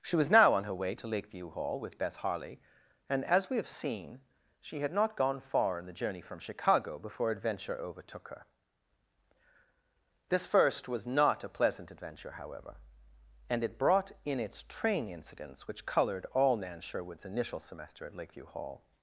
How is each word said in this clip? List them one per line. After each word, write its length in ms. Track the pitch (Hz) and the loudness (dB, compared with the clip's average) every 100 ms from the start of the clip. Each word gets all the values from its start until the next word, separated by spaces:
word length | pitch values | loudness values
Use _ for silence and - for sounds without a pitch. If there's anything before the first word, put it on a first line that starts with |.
She 140 | - | 2
was 140 | 165 147 | 2 8
now 240 | 220 180 | 10 10
on 100 | 101 | 8
her 100 | 101 | 2
way 220 | 92 95 | -2 -2
to 120 | 95 113 | -2 -2
Lakeview 440 | 107 - 92 85 | -4 -4 -10 -8
Hall 280 | 85 73 135 | -4 -4 -4
with 180 | 107 - | -6 -2
Bess 180 | 90 - | -4 -2
Harley; 440 | 101 85 73 120 _ _ _ _ _ | -2 -2 -6 -12 _ _ _ _ _
and, 160 | 139 | -4
as 260 | - 185 190 | 4 2 4
we 60 | 262 | -4
have 120 | - | -4
seen, 520 | - 147 107 78 131 _ _ _ _ | -6 -4 -4 -8 -14 _ _ _ _
she 200 | - 151 | -10 -4
had 120 | 143 | -2
not 240 | 185 214 - | 0 0 2
gone 240 | 135 135 | 0 0
far 380 | - 131 104 87 | -2 0 2 0
in 80 | 90 | -6
the 60 | |
journey 280 | 90 113 92 | -4 -4 -4
from 180 | - 90 | -10 -10
Chicago 600 | - - - 170 95 76 | -10 -2 4 4 2 -8
before 320 | 101 - 113 | -10 -2 -2
Adventure 480 | 104 113 98 - 92 | 0 -2 -2 -4 -6
overtook 500 | 90 85 - 104 - | -6 -10 -14 -14 -12
her. 180 | - - _ _ _ _ _ _ _ _ _ _ _ _ _ _ _ _ _ _ | -16 -16 _ _ _ _ _ _ _ _ _ _ _ _ _ _ _ _ _ _
This 180 | 180 - | 0 4
first 420 | 202 147 - - | 6 6 2 -4
was 180 | 120 113 | -4 0
not 380 | 135 147 110 | 4 4 4
a 40 | - | -6
pleasant 420 | - 117 101 87 | 2 2 2 -12
adventure, 420 | 90 85 78 78 | -10 -10 -10 -12
however; 440 | - 76 60 - - - - - - - - - | -10 -10 -10 -12 -16 -20 -20 -20 -20 -20 -20 -4
and 160 | 120 | -2
it 140 | 113 110 | -2 2
brought 340 | 139 190 190 - | 4 4 2 -10
in 140 | 147 135 | -4 -2
its 240 | 104 - | -2 -6
train 460 | - - 220 190 107 | -12 -2 0 0 -2
incidents 600 | 85 - - 76 67 - | -8 -12 -12 -12 -10 -10
which 180 | - | -10
colored 420 | - - 120 95 - | 0 2 2 -2 -2
all 220 | 131 139 | 2 4
Nan 260 | 117 92 85 | 2 -2 -8
Sherwood's 440 | - 98 90 85 | -6 -6 -6 -10
initial 340 | 95 107 120 80 | -6 -4 -2 -6
semester 460 | - 82 76 - | -10 -12 -14 -12
at 100 | 76 | -12
Lakeview 300 | 92 82 71 | -10 -12 -12
Hall. 380 | 71 - 69 67 _ _ | -12 -10 -10 -12 _ _